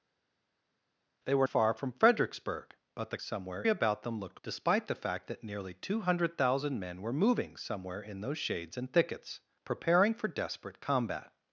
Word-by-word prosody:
They 135 - +2
were 135 -1 +5
far 110 -4 +4
from 130 0 -5
Fredericksburg, 225 - +3 0.2
but - - -6
the - - -3
somewhere 95 -1 -6
about 110 - +3
them 115 -2 -4
looked 95 -3 -10
despite - - +1
the - - -1
fact - - -4
that - - -8
nearly 100 -4 -7
two 200 - -3
hundred 175 -2 +2
thousand 135 +1 +2
men 90 -2 -7
were 115 +5 -3
moving 220 - +2
somewhere 95 -1 -6
in 100 -2 -10
those 140 +9 -3
shades 85 - -3
and 125 +1 -5
thickets, 170 +1 +1 0.2
preparing 185 +6 +4
for 240 - -2
desperate - - -6
combat. - - -1
125 Hz, 165 wpm, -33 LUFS, 100-170 Hz, 0.2 s, were